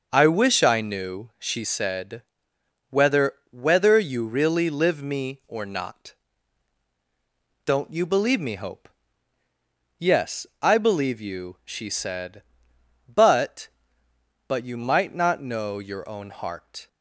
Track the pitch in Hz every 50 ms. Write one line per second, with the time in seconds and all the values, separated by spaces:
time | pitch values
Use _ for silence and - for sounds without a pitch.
0 | _ _ - 135 151 160 165 185 240 262 247 - 160 127 117 110 110 107 101 95
1 | 95 92 92 98 113 117 _ _ - - - 120 110 - - - 107 95 95 92
2 | 92 98 113 120 _ _ _ _ _ _ _ _ _ _ _ _ _ _ 131 135
3 | 139 143 139 143 139 135 - _ _ _ - 123 123 151 170 185 185 214 214 220
4 | 202 143 131 120 113 110 113 135 151 160 165 170 170 165 147 143 160 175 165 143
5 | 139 143 143 139 131 131 135 _ _ _ 113 110 104 98 98 92 90 - - _
6 | _ - _ _ _ _ _ _ _ _ _ _ _ _ _ _ _ _ _ _
7 | _ _ _ _ _ _ _ _ _ _ _ _ _ - 139 139 139 - 151 165
8 | 180 165 196 196 208 240 269 214 160 120 104 92 104 92 - _ _ - _ _
9 | _ _ _ _ _ _ _ _ _ _ _ _ _ _ _ _ _ _ _ _
10 | 170 180 170 120 87 - - - - _ _ _ - 170 214 226 214 226 202 156
11 | 139 131 120 110 107 101 95 92 90 90 92 _ _ - - - 113 104 - -
12 | - 101 92 92 90 90 98 101 _ _ _ _ _ _ _ _ _ _ _ _
13 | _ - 117 - 226 202 143 120 135 - _ - - - _ _ _ _ _ _
14 | _ _ _ _ _ _ _ _ _ _ 135 123 123 127 120 117 120 127 143 175
15 | 196 - - 175 175 175 165 - 143 127 117 110 107 104 101 101 101 98 98 98
16 | - - 107 104 101 101 - - - 87 87 85 _ _ - - - _ _ _